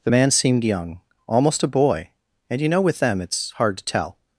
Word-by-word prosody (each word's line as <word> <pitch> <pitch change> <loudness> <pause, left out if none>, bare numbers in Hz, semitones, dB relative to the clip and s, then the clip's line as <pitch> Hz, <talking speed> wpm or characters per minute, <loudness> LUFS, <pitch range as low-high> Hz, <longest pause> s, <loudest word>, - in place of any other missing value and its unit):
The 115 - 0
man 130 +3 +4
seemed 125 -3 +4
young 90 -5 -4 0.3
almost 145 +9 +2
a - - +3
boy 135 +1 0 0.4
and 125 +4 -4
you 155 - +1
know 185 +3 +2
with 165 -5 0
them 115 -9 0
it's 90 - -4
hard - - -1
to - - -11
tell. - - -4
125 Hz, 220 wpm, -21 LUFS, 115-145 Hz, 0.4 s, man